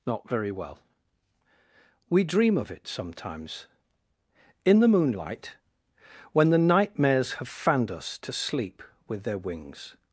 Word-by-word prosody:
"Not 115 -3 -5
very 110 -5 -3
well. 95 - -11 1.3
We 180 +3 +4
dream 200 +4 +3
of - - -5
it - - -15
sometimes. 80 -2 -10 1.0
In 195 +3 +7
the 235 - +6
moonlight, 155 - 0 0.7
when 155 +1 +5
the 165 - +5
Nightmares 165 -7 +3
have 125 - -9
fanned 135 -9 0
us - - -8
to - - -11
sleep - - -4 0.3
with 105 -3 -8
their 105 - -4
wings." 80 -6 -11
135 Hz, 130 wpm, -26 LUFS, -, 1.3 s, In